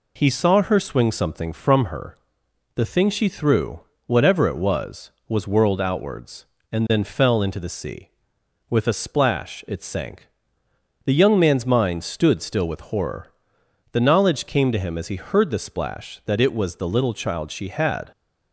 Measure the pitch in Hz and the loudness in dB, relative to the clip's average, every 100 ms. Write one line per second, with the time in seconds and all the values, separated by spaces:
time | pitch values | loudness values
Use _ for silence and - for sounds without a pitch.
0 | _ - 143 - 175 196 196 202 - 131 | _ 0 0 2 4 4 4 0 2 2
1 | 117 - 87 - 82 80 - 135 101 73 | 2 0 -4 -4 -8 -4 2 2 2 -6
2 | 50 _ _ _ _ _ _ - 113 180 | -12 _ _ _ _ _ _ -4 0 2
3 | 202 - 208 - 147 110 62 78 _ _ | 0 0 -2 0 2 2 0 -10 _ _
4 | - 120 147 185 101 69 98 80 50 52 | 0 4 4 4 0 0 0 0 -4 -12
5 | - _ _ 110 98 104 107 95 92 92 | -20 _ _ -4 2 4 4 2 -2 -4
6 | 71 58 60 - _ _ _ 110 110 107 | -6 -10 -14 -20 _ _ _ -2 2 0
7 | 101 - 131 113 98 95 85 - 69 53 | 0 0 2 2 0 -4 -8 -8 -10 -12
8 | - _ _ _ _ _ _ 117 117 104 | -16 _ _ _ _ _ _ 0 0 -4
9 | - 147 131 85 - - - 95 - 90 | -4 0 2 0 -8 -16 -10 -10 -6 -8
10 | 62 - _ _ _ _ _ _ _ _ | -8 -12 _ _ _ _ _ _ _ _
11 | - 143 202 208 160 135 117 123 98 85 | -2 4 4 6 4 2 2 2 2 -2
12 | - - 165 95 - 107 85 78 - 107 | -8 0 2 2 -2 -2 -2 -6 -6 -4
13 | 78 - - _ _ _ _ _ _ 120 | -4 -6 -14 _ _ _ _ _ _ 0
14 | 123 175 196 143 - 143 131 110 92 82 | 4 4 4 0 -2 0 0 0 -4 -6
15 | - 95 - 196 196 110 - - 69 50 | -6 -10 -2 0 0 -2 -6 -6 -6 -8
16 | - - - 104 131 113 92 - 87 110 | -16 -14 -4 0 0 0 -4 -4 -2 0
17 | 131 107 104 85 78 - 92 - 156 58 | -2 -4 -6 -4 -6 -10 -10 -4 -4 -4
18 | 50 _ _ _ _ | -10 _ _ _ _